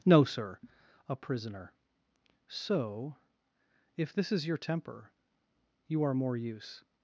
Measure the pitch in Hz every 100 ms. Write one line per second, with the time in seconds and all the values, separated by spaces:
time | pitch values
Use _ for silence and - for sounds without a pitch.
0 | 185 160 131 - 104 90 - _ - -
1 | - 135 - 127 110 95 87 _ _ _
2 | _ _ _ _ _ - - 190 110 104
3 | 139 139 _ _ _ _ _ _ _ -
4 | 160 - 185 196 151 160 - 165 - 110
5 | 110 _ _ _ _ _ _ _ _ 156
6 | 147 131 131 120 117 107 - - _ _